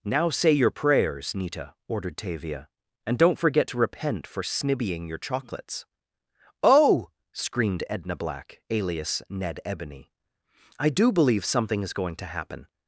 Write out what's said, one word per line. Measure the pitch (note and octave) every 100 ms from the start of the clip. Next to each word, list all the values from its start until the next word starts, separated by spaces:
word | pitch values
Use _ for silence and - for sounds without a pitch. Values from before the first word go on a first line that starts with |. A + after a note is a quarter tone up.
"Now | G#2 C3+ E3
say | - E3+
your | D3 A#2
prayers, | - D3 C#3 F2 C#2+ -
Nita," | G2+ F#2 E2+ C#2 _ -
ordered | A2 F2+ D#2
Tavia, | G2+ D#2+ D#2 C#2 C#2 _ _ _
"and | - A#2+
don't | E3+ C#3
forget | E3 C#3+ B2+
to | A#2+
repent | A#2 - D#3 F#2+ -
for | -
snibbying | - - C#3 C3 A2 E2+ E2
your | D#2+
chocolates." | - B2+ B2+ - - - - _ _ _ _ _ _ _
"Oh!" | G#3 C#4 D4 D3+ F#2 _ _
screamed | - - A#2+ A2 F2+ -
Edna | G#2 E2+
Black, | E2+ E2 C#2+ - - _
alias | A2+ F#2 E2 D#2 - -
Ned | G2 F2+ D#2
Ebony, | - F2 D#2+ C#2 - _ _ _ _ _ _ -
"I | D3
do | C3+ A#3+
believe | F3+ C#3 G#2+
something | - B2+ A2 G#2
is | F#2+
going | - F2+ D#2+
to | E2+
happen!" | E2+ D#2+ C#2 C2+ _